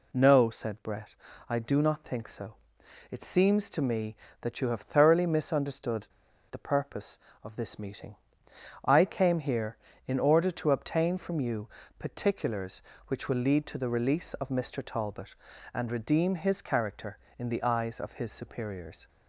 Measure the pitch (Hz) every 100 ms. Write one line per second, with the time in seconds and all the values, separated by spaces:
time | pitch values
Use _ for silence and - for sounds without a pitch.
0 | _ 127 135 139 113 - 110 104 - 107
1 | 104 - - - - 120 113 139 151 151
2 | - 120 113 - 104 - _ _ - -
3 | - - - - 190 208 202 - 135 113
4 | 110 110 - _ 120 - 123 117 - 147
5 | 151 170 175 156 - 156 143 - 123 110
6 | - _ _ _ _ - - 143 139 110
7 | - - - - 113 110 113 - 101 98
8 | - - _ _ - - - - - 147
9 | 190 - 185 170 139 117 107 - - -
10 | - 131 139 160 180 - 151 139 - 165
11 | 165 180 - 165 123 110 107 - - _
12 | 143 - 202 - 127 104 95 - - -
13 | - 131 - 127 127 147 - 127 123 120
14 | 120 160 - - 135 127 123 - - 120
15 | 107 101 98 - - - - - 120 120
16 | 113 151 180 180 185 190 - 127 107 -
17 | 104 - _ - 120 117 120 117 113 -
18 | - - 117 - - - 107 95 82 -
19 | - _